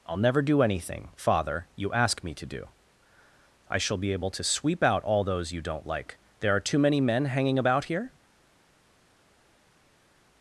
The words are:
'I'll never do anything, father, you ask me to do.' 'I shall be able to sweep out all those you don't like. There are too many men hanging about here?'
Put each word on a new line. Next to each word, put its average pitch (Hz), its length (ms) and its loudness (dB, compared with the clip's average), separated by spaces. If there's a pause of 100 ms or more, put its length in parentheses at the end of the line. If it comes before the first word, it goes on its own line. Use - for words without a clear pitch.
'I'll 85 120 -4
never 123 240 4
do 143 200 4
anything, 101 540 -2
father, 82 600 0
you 98 180 -4
ask 117 300 0
me 82 120 -8
to - 100 -12
do.' 57 240 -12 (1000)
'I 98 80 -2
shall 98 200 -2
be 98 140 0
able 95 200 -2
to - 120 -8
sweep - 400 0
out 107 200 4
all 104 200 2
those 90 280 -2
you 85 100 -6
don't 78 260 -6
like. 76 320 -6 (220)
There 101 160 2
are 101 60 2
too - 180 0
many 147 220 4
men 127 260 0
hanging 135 320 0
about 127 260 0
here?' 208 280 -6 (2250)